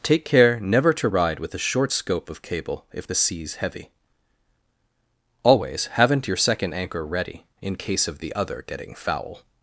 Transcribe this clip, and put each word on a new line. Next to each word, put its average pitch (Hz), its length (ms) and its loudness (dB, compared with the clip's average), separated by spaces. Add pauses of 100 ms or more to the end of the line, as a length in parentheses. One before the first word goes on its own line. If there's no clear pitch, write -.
Take 156 220 2
care 120 340 6
never 120 340 4
to - 140 0
ride 87 340 2
with 80 140 -6
a 92 60 -8
short 131 340 0
scope - 380 -2
of 80 140 -10
cable - 500 -6
if - 160 -10
the 92 80 -8
sea's 82 420 -2
heavy. 92 340 -6 (1500)
Always 90 480 4
haven't 135 340 4
your 92 100 0
second 98 380 0
anchor 87 320 -6
ready 87 380 -6 (180)
in 98 140 -4
case - 320 -2
of 82 100 -8
the - 160 -8
other 90 320 -4
getting - 300 -10
foul. - 480 -6 (180)